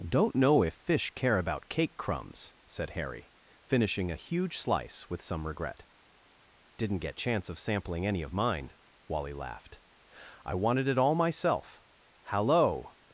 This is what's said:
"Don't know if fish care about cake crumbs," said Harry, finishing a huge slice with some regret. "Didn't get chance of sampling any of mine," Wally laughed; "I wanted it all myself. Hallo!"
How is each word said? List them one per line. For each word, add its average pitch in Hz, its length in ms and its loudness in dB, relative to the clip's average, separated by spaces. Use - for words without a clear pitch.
"Don't 160 280 2
know 135 280 6
if 80 100 0
fish - 380 0
care 120 260 2
about 82 320 -2
cake - 260 -2
crumbs," - 580 -6
said - 260 -6
Harry, 65 400 -8
finishing 101 480 2
a 82 60 -2
huge 175 420 -4
slice - 540 -2
with 87 120 -6
some 80 240 -6
regret. 78 400 -8
"Didn't 101 220 0
get 78 180 -6
chance 117 320 -2
of 85 100 -6
sampling 95 460 -2
any 98 160 0
of 69 100 -6
mine," 92 400 -2
Wally 73 260 -4
laughed; 65 460 -12
"I - 80 -4
wanted 120 340 2
it 127 100 2
all 139 180 4
myself. 165 680 -2
Hallo!" 107 720 2